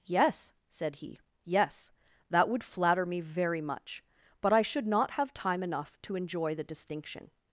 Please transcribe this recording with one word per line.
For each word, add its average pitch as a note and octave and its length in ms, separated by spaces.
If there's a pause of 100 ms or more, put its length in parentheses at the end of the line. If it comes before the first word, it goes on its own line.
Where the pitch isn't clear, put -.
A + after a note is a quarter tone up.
"Yes," G3+ 460 (180)
said D3+ 280
he, - 220 (240)
"yes, F3+ 480 (380)
that E3+ 180
would A#3 160
flatter F3+ 420
me F3 140
very E3+ 400
much; - 420 (380)
but G3+ 140
I A3+ 80
should G#3+ 260
not G#3+ 240
have C4+ 220
time F3+ 280
enough D#3+ 420
to G3 120
enjoy E3+ 400
the D3+ 80
distinction. - 680 (220)